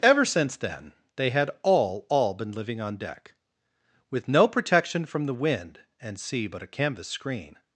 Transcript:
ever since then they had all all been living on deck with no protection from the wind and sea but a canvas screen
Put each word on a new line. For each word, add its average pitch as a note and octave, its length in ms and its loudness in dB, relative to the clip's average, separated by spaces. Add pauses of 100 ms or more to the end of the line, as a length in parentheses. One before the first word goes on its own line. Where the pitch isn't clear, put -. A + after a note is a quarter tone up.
ever C4+ 220 6
since D3 300 0
then D2+ 380 -8 (220)
they C3 140 0
had C#3+ 220 0 (100)
all A2 480 2
all B2+ 240 2
been G#2 180 -8
living A2 300 -8
on G#2 160 -6
deck - 380 -12 (720)
with B2+ 180 -4
no D#3 200 6
protection F3 580 2
from D3+ 200 -4
the C3 140 -4
wind G#2+ 420 -2 (180)
and G#2 200 -10
sea A#2 280 -4
but F#2 160 -10
a F#2+ 40 -16
canvas C3+ 400 -4
screen G2+ 500 -10 (180)